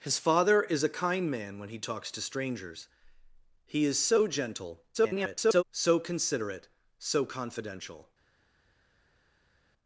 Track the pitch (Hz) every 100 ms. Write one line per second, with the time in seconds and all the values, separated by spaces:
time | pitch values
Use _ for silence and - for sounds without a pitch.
0 | 143 - 170 165 180 208 202 151 147 -
1 | 180 185 170 123 101 101 104 113 113 107
2 | - - - 135 135 117 90 82 - _
3 | - - - - _ _ _ 147 147 131
4 | - 226 208 143 120 - 87 82 _ -
5 | 226 196 190 92 220 180 180 - 170 170
6 | 170 170 - 131 104 92 - _ _ _
7 | - 151 131 131 120 113 107 95 - 80
8 | - _ _ _ _ _ _ _ _ _
9 | _ _ _ _ _ _ _ _